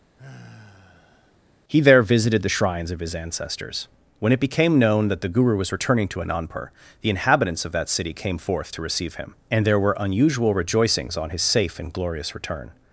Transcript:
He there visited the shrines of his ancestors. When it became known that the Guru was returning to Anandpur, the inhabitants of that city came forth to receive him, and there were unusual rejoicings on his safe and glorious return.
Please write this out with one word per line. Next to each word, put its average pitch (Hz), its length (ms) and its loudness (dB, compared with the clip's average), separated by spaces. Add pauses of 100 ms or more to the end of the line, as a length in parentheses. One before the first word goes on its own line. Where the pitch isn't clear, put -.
(1700)
He 156 120 4
there 135 220 10
visited 110 400 2
the 95 60 -2
shrines 87 440 -2
of 82 80 -8
his 82 140 -6
ancestors. - 720 -10 (320)
When 110 120 2
it 127 60 4
became 151 400 2
known 107 300 4
that 95 120 -2
the 98 80 -4
Guru 117 280 2
was 95 160 -2
returning 107 360 0
to - 120 -8
Anandpur, 85 480 -6 (340)
the 110 80 0
inhabitants 104 540 2
of 82 80 -8
that 82 160 -4
city 85 240 -4
came 90 260 -6
forth 82 340 -6
to 80 100 -10
receive 80 320 -6
him, - 200 -14 (160)
and 110 160 2
there 104 140 4
were 98 180 2
unusual 113 540 0
rejoicings 95 640 -2
on 80 140 -6
his 90 120 -6
safe - 360 0
and 80 140 -10
glorious 85 420 -6
return. 71 400 -10 (180)